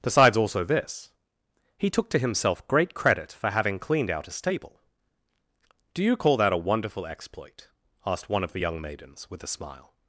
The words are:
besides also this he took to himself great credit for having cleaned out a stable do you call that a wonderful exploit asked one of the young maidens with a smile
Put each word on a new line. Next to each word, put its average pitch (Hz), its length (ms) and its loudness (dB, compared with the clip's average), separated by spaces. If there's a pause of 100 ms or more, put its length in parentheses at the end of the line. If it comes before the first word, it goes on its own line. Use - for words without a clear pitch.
besides 123 360 6
also 104 260 0
this - 460 -4 (680)
he 202 120 0
took - 200 -2
to 151 100 0
himself 110 480 -2
great 156 260 2
credit 82 380 0
for - 180 -4
having 101 300 0
cleaned 147 300 -2
out 78 180 -6
a 87 40 -14
stable - 480 -8 (1120)
do 175 100 -2
you 233 120 4
call 147 220 4
that 101 160 4
a 90 40 2
wonderful 101 480 -2
exploit - 640 -16 (380)
asked 92 240 -4
one 98 140 0
of 87 100 -6
the 92 80 -4
young 82 200 -2
maidens 73 500 -14
with - 140 -12
a - 40 -10
smile 69 460 -12 (140)